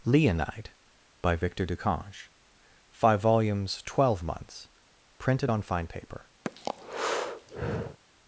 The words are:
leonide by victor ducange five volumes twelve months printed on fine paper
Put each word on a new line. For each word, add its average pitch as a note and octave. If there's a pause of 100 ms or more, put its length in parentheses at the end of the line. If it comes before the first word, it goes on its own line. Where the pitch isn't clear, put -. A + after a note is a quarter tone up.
leonide A#2+ (500)
by F2
victor F2+
ducange F#2 (600)
five G#2+
volumes G#2+
twelve A#2
months - (520)
printed C3
on A2
fine F2
paper - (2000)